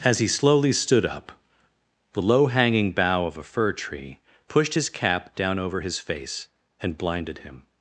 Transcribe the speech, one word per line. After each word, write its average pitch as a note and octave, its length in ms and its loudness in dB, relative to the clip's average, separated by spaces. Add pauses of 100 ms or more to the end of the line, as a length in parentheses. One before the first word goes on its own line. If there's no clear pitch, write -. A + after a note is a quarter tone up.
As A#2+ 160 4
he A2+ 80 2
slowly C#3+ 460 4
stood A2+ 320 2
up, D2 260 -8 (800)
the G#2 80 -2
low B2 260 4
hanging A#2 440 2
bough F2+ 340 0
of E2 120 -6
a D2+ 60 -12
fir G#2+ 300 -2
tree C#2 460 -12 (280)
pushed D#3 280 0
his D#3 160 -2
cap - 460 -2
down F#2+ 240 -2
over F#2 220 -4
his E2+ 200 -6
face - 480 -10 (340)
and E2+ 160 -6
blinded E2+ 420 -6
him. C2 280 -20 (140)